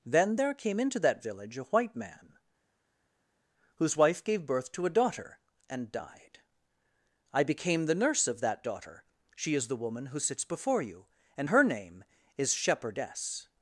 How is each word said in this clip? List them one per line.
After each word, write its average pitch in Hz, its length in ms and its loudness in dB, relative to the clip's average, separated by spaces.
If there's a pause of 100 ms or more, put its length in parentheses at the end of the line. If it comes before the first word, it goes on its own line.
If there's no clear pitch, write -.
Then 175 300 4
there 277 180 0
came 208 260 -2
into 254 200 0
that 143 240 2
village 107 340 -8
a 135 80 -6
white 233 300 2
man, 98 380 -12 (1400)
whose 156 200 0
wife 156 260 6
gave 202 240 0
birth 135 260 -2
to 175 120 -4
a 175 80 0
daughter 226 460 0 (300)
and 123 220 -6
died. - 480 -12 (920)
I 139 100 4
became 165 440 2
the 160 80 2
nurse 254 320 2
of 113 140 -4
that 110 220 -2
daughter; 92 420 -10 (300)
she 156 200 -2
is 123 120 0
the 120 140 -4
woman 117 260 -6
who 139 120 -8
sits - 260 -4
before 202 380 -2
you, 92 240 -10 (320)
and 143 100 -2
her 214 160 6
name 98 400 -2 (340)
is 139 160 0
Shepherdess. - 960 -2 (140)